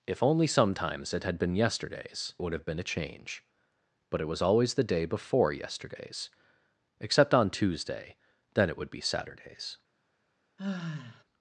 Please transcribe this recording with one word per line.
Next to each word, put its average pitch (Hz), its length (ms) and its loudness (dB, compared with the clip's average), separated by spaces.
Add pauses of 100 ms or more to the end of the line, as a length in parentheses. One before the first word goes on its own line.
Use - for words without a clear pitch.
If 95 160 0
only 160 240 4
sometimes 90 640 2
it 87 100 -2
had 87 140 -2
been 87 180 0
yesterday's - 880 -2
would 87 100 -4
have 78 140 -6
been 82 140 -4
a 90 40 -8
change. - 600 -8 (680)
But 80 120 -2
it 78 60 -2
was 80 140 -2
always 113 320 4
the 135 100 2
day 85 220 2
before 85 460 0
yesterday's; - 800 -10 (680)
except 143 360 6
on 104 160 4
Tuesday; 73 640 -2 (380)
then 101 140 4
it 73 100 -4
would 73 120 -10
be 57 100 -12
Saturday's. - 760 -8 (1600)